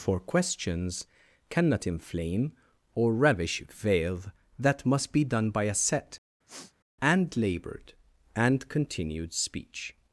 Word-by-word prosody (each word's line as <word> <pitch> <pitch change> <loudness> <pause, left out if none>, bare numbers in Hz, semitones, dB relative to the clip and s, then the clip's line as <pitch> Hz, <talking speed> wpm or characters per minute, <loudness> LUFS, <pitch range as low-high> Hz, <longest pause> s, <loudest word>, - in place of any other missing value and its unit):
For 95 -2 0
questions 95 - -1 0.4
cannot 170 -4 +2
inflame 90 - -3 0.4
or 115 0 +3
ravish; 115 - +3
veil 90 +2 0 0.3
that 140 +1 +2
must 135 +1 +2
be 150 0 +4
done 110 -4 0
by 105 -1 0
a 105 -1 -1
set, 105 - +1 0.8
and 175 +3 +4
labored, 100 -7 -3 0.4
and 130 +4 +3
continued 85 - -3
speech. - - -4
110 Hz, 115 wpm, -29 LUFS, 90-140 Hz, 0.8 s, be